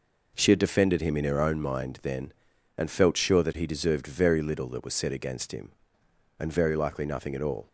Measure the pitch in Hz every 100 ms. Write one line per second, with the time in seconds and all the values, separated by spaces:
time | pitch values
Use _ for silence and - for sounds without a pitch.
0 | _ _ _ - - 98 98 - 95 87
1 | 82 73 73 71 78 78 73 65 65 65
2 | 71 65 69 _ _ _ _ - 80 -
3 | 90 - - 92 80 - 80 73 85 76
4 | 71 69 87 80 76 71 64 62 - -
5 | 76 67 69 64 - 55 50 _ _ _
6 | _ _ _ _ 80 78 80 78 76 78
7 | 73 69 71 67 73 57 -